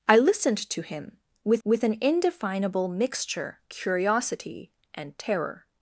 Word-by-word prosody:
I 215 0 +10
listened 260 - +4
to 165 - -2
him 160 +7 -11 0.3
with 225 +1 +3
with 225 +2 +2
an 220 -2 +2
indefinable 200 - 0
mixture 245 +9 -3
curiosity 205 +5 -1 0.2
and - - -12
terror. - - -4
220 Hz, 125 wpm, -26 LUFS, 195-250 Hz, 0.3 s, I